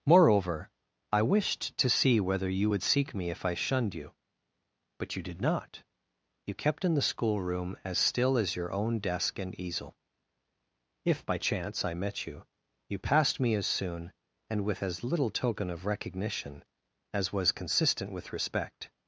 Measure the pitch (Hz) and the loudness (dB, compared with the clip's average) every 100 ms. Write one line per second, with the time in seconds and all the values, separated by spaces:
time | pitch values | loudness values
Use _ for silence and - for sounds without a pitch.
0 | - 180 147 104 90 80 92 _ _ _ | 8 8 8 6 2 -4 -8 _ _ _
1 | _ 107 113 208 - - - - 123 - | _ 2 4 2 0 -6 -6 -2 0 4
2 | 131 117 92 95 92 95 104 101 - 143 | 4 4 4 0 0 2 2 2 2 0
3 | 143 101 87 85 92 87 - 131 110 85 | 0 -2 -2 -2 -2 -2 0 0 0 -4
4 | 73 _ _ _ _ _ _ _ _ _ | -10 _ _ _ _ _ _ _ _ _
5 | 92 98 82 87 123 170 - - _ _ | -6 -6 -6 -2 0 0 -6 -20 _ _
6 | _ _ _ _ - 98 151 - 180 156 | _ _ _ _ -10 0 0 2 2 2
7 | - - 113 104 90 90 90 - 95 90 | 0 0 0 2 0 -2 -4 -6 -6 -2
8 | - - 127 131 95 - 87 98 110 117 | 0 2 2 2 0 -2 -2 0 0 0
9 | 98 87 - - 92 - 90 - 71 _ | -2 -2 -2 -4 -6 -6 -6 -6 -10 _
10 | _ _ _ _ _ _ _ _ _ _ | _ _ _ _ _ _ _ _ _ _
11 | 175 156 - 90 - 98 90 - 90 85 | 0 2 0 -2 0 -2 -2 -4 -4 -2
12 | 98 - - 73 - _ _ _ _ 98 | -2 -4 -8 -10 -16 _ _ _ _ -6
13 | - 147 143 - 123 104 95 - 92 85 | 2 2 2 0 2 2 0 -2 -4 -4
14 | 85 _ _ _ _ 104 101 95 95 87 | -8 _ _ _ _ -2 -2 -2 -2 -4
15 | 120 160 120 - 123 104 92 85 95 104 | -2 0 0 0 -2 0 -4 -2 -4 -4
16 | - 92 104 - 78 71 - _ _ _ | -4 -4 -4 -4 -8 -12 -18 _ _ _
17 | _ 101 95 101 90 - 90 - 160 - | _ -4 -2 0 -2 -4 -4 0 0 -2
18 | 101 92 - 85 - 104 - _ - _ | -6 -6 -6 -8 -4 -4 -4 _ -20 _